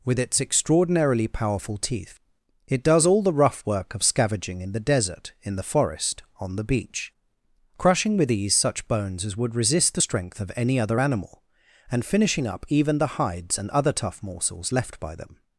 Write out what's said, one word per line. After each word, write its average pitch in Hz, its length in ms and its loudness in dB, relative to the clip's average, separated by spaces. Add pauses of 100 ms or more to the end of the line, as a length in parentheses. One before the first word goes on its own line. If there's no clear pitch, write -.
With 123 140 0
its 123 240 0
extraordinarily 151 840 2
powerful 104 500 -4
teeth - 400 -8 (500)
it 131 160 -2
does 156 220 6
all 190 160 6
the 190 120 2
rough 143 340 2
work 98 260 -4
of 101 100 -4
scavenging 101 580 0
in 95 100 -8
the 110 80 -6
desert, 110 640 -2
in 98 160 -6
the 92 120 -8
forest, 98 540 -2 (160)
on 92 160 -8
the 107 80 -4
beach, 110 500 -4 (640)
crushing 185 380 2
with 151 160 2
ease 101 240 0
such - 320 0
bones 98 380 -2
as 101 100 -6
would 117 200 -4
resist 120 380 2
the - 80 -2
strength 90 400 -2
of 95 160 -6
any 123 240 0
other 113 220 0
animal, 127 440 -2 (480)
and 123 140 0
finishing 196 420 2
up 95 220 -8
even 147 300 2
the 151 160 0
hides 90 420 -2
and 101 140 -6
other 143 220 2
tough - 300 -4
morsels 90 520 -6
left - 260 -4
by 80 160 -8
them. - 240 -16 (200)